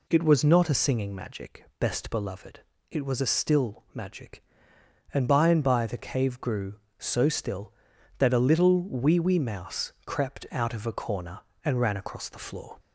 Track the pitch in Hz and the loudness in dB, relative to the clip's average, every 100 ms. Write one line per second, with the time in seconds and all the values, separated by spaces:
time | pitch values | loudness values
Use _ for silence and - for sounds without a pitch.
0 | _ 165 160 143 147 175 175 139 - 120 | _ 2 6 6 8 6 4 0 0 0
1 | 101 98 95 - - - - _ 113 - | -2 -6 -10 -12 -14 -16 -20 _ -2 -2
2 | - 113 101 92 - - _ _ _ 156 | -4 -4 -4 -8 -16 -20 _ _ _ -6
3 | 139 127 131 - - 147 120 - _ - | -4 -2 -2 -2 2 2 2 -6 _ -10
4 | 95 - - - _ _ _ _ _ _ | -10 -12 -18 -20 _ _ _ _ _ _
5 | - 143 123 143 165 170 135 123 113 117 | -6 -2 2 4 4 4 4 2 0 -6
6 | - 131 131 123 - 107 98 104 _ _ | -6 -2 -2 -2 -4 -2 -4 -10 _ _
7 | - - 143 - - 95 104 _ _ _ | -6 0 2 0 -6 -6 -10 _ _ _
8 | _ - 127 120 127 165 180 180 180 127 | _ 0 2 4 4 4 4 4 0 0
9 | 135 175 170 180 123 98 95 - - _ | 2 2 2 0 0 -4 -8 -8 -8 _
10 | - - 135 - - 156 117 113 110 - | -8 -4 -4 -6 -8 -4 -2 -2 -6 -6
11 | - 98 85 90 _ _ 156 127 117 98 | -4 -4 -4 -12 _ _ -2 0 0 0
12 | - - - - - 95 - - _ | -6 -10 -12 -12 -12 -12 -12 -18 _